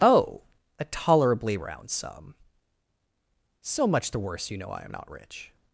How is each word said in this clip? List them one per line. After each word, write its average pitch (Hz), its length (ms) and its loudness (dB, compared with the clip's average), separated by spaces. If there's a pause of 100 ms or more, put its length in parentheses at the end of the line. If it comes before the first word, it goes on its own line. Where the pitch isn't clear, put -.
"Oh! 214 400 4 (380)
a 151 60 -6
tolerably 123 720 2
round 76 320 -10
sum." - 460 -10 (1300)
"So - 260 0
much 156 240 0
the 123 80 -4
worse 95 320 -6
you 104 60 -8
know 92 120 -10
I 50 140 -10
am - 100 -14
not - 220 -12
rich." - 440 -18 (200)